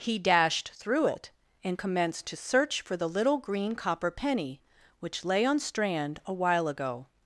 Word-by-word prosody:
He 230 -1 -1
dashed 170 -4 +4
through 255 +9 +1
it, - - -2 0.3
and 185 -2 -3
commenced 180 -4 -1
to - - -6
search 270 - +2
for 185 - -5
the 170 -1 -1
little 220 - +2
green 205 -4 -3
copper 175 -5 -1
penny 170 - -3 0.4
which 170 0 -6
lay 190 +5 +3
on 285 +3 +3
strand 170 - -2
a 190 - -5
while 175 -3 +2
ago. 130 -3 -5
185 Hz, 175 wpm, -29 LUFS, 165-220 Hz, 0.4 s, dashed